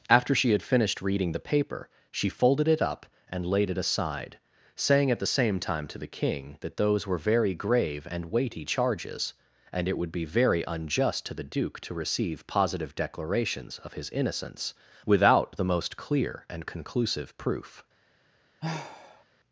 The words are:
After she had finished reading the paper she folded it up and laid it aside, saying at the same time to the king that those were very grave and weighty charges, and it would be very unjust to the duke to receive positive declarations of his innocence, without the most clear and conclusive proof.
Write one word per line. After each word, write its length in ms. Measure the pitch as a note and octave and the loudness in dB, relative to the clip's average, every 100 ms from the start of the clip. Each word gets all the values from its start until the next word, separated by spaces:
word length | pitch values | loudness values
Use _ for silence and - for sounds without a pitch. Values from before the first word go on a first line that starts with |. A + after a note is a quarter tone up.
| - | 6
After 260 | B2 - | 4 6
she 160 | C3+ B2+ | 2 4
had 120 | G#2 | 2
finished 380 | - B2+ A2 - | 4 2 2 0
reading 300 | G2 G2 F2+ | 0 2 0
the 80 | D#2 | -2
paper 500 | - D3 C#3+ - - _ _ | 0 0 0 -6 -12 _ _
she 180 | - G2+ | -4 -4
folded 380 | - B2+ C#3 D3+ | 4 4 6 4
it 140 | D#3+ | 4
up 240 | E2+ D#2 - _ _ | 2 -2 -10 _ _
and 160 | F#2 | -4
laid 240 | F2 G2 G2+ | 2 2 2
it 80 | F2+ | 0
aside, 600 | F2 - E2 D2 - - _ _ _ | -2 -2 -2 -4 -8 -14 _ _ _
saying 360 | - - C#3+ C#3 | -6 2 4 4
at 80 | A#2 | 2
the 80 | G2 | 0
same 340 | - A#2 F#2+ | 2 2 0
time 260 | - D#2+ D2+ | -2 -4 -4
to 100 | - | -10
the 100 | - | -10
king 500 | - C#3+ D2 C2+ D2 | -4 -2 -2 -8 -10
that 160 | E2+ - | -8 0
those 280 | G#2 G#2 G2 | 2 2 0
were 120 | F2 | 0
very 360 | G#2 A2+ G#2 | 2 2 2
grave 540 | F2+ G2+ A#2+ E2 D2 - | 0 0 2 2 -4 -6
and 240 | F2 E2 | -6 -2
weighty 320 | A2+ C3+ E2+ | 0 -2 -4
charges, 720 | D2 - B2 G2+ - G1+ - - _ _ _ | -4 0 0 -2 -6 -8 -8 -10 _ _ _
and 160 | F2+ F2 | -2 0
it 80 | D#2+ | 0
would 160 | E2+ | -2
be 100 | F2 | -2
very 400 | D#2+ G2 B2 E2+ - | 0 2 4 2 0
unjust 580 | E2 D#2 - C3 - | -4 -2 0 0 -2
to 80 | - | -8
the 100 | D#2 | -8
duke 380 | C#2+ C#3 F2 - | -6 -2 -4 -6
to 120 | - | -8
receive 540 | E2+ D#2 - F#2+ D#2 - | -6 -4 -2 -2 -4 -2
positive 480 | G2+ F#2 F2+ D2+ | 0 0 0 -6
declarations 840 | - D#2 - D#2+ G#2+ A2+ - A#1+ - | -4 -6 -4 -2 -2 -2 -6 -10 -14
of 140 | - | -12
his 160 | - C#3+ | -10 -8
innocence, 600 | C3+ B2 - C2 - - - - - | -2 -2 -4 -10 -10 -12 -12 -20 -10
without 520 | - G2+ G2 A#2+ - - | 2 6 8 6 2 -2
the 80 | |
most 320 | F#2 F2 - - | 0 0 -2 -10
clear 480 | - D3 D2 - - | -2 -2 -2 -6 -10
and 160 | E2 | -10
conclusive 720 | D#2 E2+ D2 B2 A2+ D2+ C#2 - | -8 -10 -4 -2 -2 -2 -8 -6
proof. 460 | - C2 - - _ _ _ _ _ _ _ _ D#3+ D#3 - - - - _ _ _ | -4 -4 -8 -20 _ _ _ _ _ _ _ _ -8 -6 -10 -18 -20 -20 _ _ _